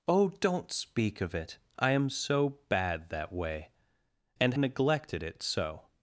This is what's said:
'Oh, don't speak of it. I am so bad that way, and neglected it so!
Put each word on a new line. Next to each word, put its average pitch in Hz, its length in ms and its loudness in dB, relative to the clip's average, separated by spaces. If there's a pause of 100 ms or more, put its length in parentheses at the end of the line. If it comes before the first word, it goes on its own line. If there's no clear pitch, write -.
'Oh, 190 220 6
don't 180 420 0
speak - 500 0
of 87 140 -2
it. 80 220 -6 (220)
I 131 120 2
am 139 180 2
so 143 500 0 (100)
bad 87 400 0
that 78 240 -6
way, 80 380 -6 (680)
and 127 180 2
neglected 135 680 0
it - 180 -10
so! 78 420 -6 (200)